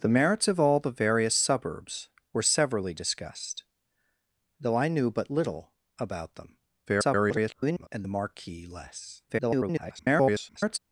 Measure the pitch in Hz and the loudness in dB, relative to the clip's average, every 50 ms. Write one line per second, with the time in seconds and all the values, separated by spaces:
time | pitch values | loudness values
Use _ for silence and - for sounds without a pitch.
0 | - 110 117 127 143 170 208 - - 214 190 175 151 143 143 147 - 139 117 - | 4 4 4 6 4 4 2 2 2 0 4 4 4 4 4 4 0 -2 -2 0
1 | 110 107 110 113 110 110 - - - - 139 127 - 85 78 - - - - - | 2 2 4 2 2 2 2 0 2 2 0 0 0 -6 -10 -10 -12 -14 -14 -14
2 | - _ _ _ _ _ - 113 - - - - 151 131 123 104 92 92 85 - | -14 _ _ _ _ _ -4 0 2 2 4 4 2 2 2 -2 -2 -2 -6 -4
3 | 87 - - - - 80 - - - - - - _ _ _ _ _ _ _ _ | -6 -6 -6 -6 -8 -12 -12 -14 -14 -12 -14 -14 _ _ _ _ _ _ _ _
4 | _ _ _ _ _ _ _ _ _ _ _ _ 139 120 113 117 139 160 170 151 | _ _ _ _ _ _ _ _ _ _ _ _ -2 0 2 2 2 2 2 0
5 | 127 120 104 113 101 - 143 156 165 120 82 76 - _ _ _ _ _ _ - | 0 0 0 -2 -4 0 -2 0 0 0 -4 -6 -12 _ _ _ _ _ _ -8
6 | 123 95 95 85 82 - _ - - - _ _ _ _ _ _ _ - 101 101 | -8 -6 -6 -8 -8 -10 _ -18 -20 -20 _ _ _ _ _ _ _ 0 0 2
7 | - 143 135 101 104 101 101 107 110 107 - _ - 143 170 175 - - - 113 | 4 4 4 4 4 4 2 2 0 -2 -2 _ -2 -2 -2 -2 -6 -10 -10 -8
8 | 95 98 98 98 101 104 _ - - 95 85 85 85 87 87 85 - - - - | -6 -4 -4 -4 -4 -6 _ -14 -14 -12 -12 -12 -12 -14 -14 -14 -14 -14 -16 -18
9 | - - - - _ _ - 110 117 117 120 131 117 - 170 151 - 92 - - | -18 -18 -20 -20 _ _ -2 0 0 2 2 2 0 0 -2 -4 -6 -8 -14 -4
10 | - 131 143 165 139 135 104 104 - - - - 208 214 - - _ _ | 0 2 4 4 4 4 2 0 -4 -10 -6 -6 -6 -4 -4 -8 _ _